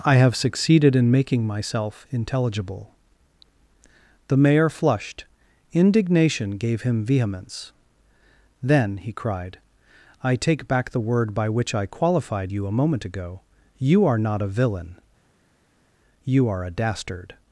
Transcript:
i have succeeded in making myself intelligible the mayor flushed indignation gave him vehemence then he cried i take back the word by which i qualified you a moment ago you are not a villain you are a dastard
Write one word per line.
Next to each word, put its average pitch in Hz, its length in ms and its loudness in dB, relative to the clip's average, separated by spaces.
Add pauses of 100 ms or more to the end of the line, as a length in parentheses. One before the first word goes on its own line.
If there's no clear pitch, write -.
i 143 120 6
have 127 200 6
succeeded 143 600 4
in 120 160 4
making 131 340 2
myself 107 640 -6
intelligible 107 840 -4 (1400)
the 135 80 4
mayor 143 300 4
flushed - 580 -2 (480)
indignation 170 840 2
gave 113 240 -4
him 113 240 -2
vehemence 107 680 -4 (920)
then 123 340 2
he 104 160 -10
cried 92 460 -6 (640)
i 127 120 0
take 131 320 -2
back 127 240 -2
the 127 100 -2
word 113 340 -2
by 110 140 0
which 113 260 -2
i 101 100 0
qualified 117 680 -2
you 101 160 -4
a 101 120 -2
moment 139 260 0
ago 92 380 -12 (360)
you 175 280 4
are 120 140 2
not 107 220 -2
a 104 60 -2
villain 98 480 -4 (1300)
you 127 240 2
are 92 160 -4
a 90 60 -8
dastard 92 680 -8 (160)